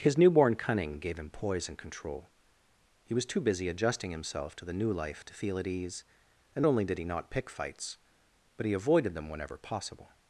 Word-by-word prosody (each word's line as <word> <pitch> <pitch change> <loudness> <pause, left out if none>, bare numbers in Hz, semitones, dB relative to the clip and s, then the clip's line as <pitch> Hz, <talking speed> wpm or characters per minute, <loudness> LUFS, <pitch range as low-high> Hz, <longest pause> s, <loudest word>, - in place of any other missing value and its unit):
His 150 -1 +5
newborn 155 -9 +10
cunning 95 - -1
gave 85 +3 -5
him 75 -1 -10
poise 95 0 -3
and - - -13
control. - - -10 0.7
He - - -6
was 125 +1 +3
too 125 - -1
busy 90 -1 +1
adjusting 110 +3 0
himself 80 -2 -6
to - - -13
the 85 - -7
new 110 +4 +1
life 75 -6 -5
to - - -15
feel 95 -2 -3
at 95 - -3
ease, 90 -1 -5 0.5
and 140 - +3
only 125 -9 +5
did 95 -1 -2
he 85 - -5
not 85 -3 -5
pick - - -3
fights, - - -7 0.6
but 115 - -4
he 105 - +1
avoided 135 - +4
them 80 -1 -8
whenever 75 -2 -8
possible. - - -8
95 Hz, 205 wpm, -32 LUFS, 85-115 Hz, 0.7 s, newborn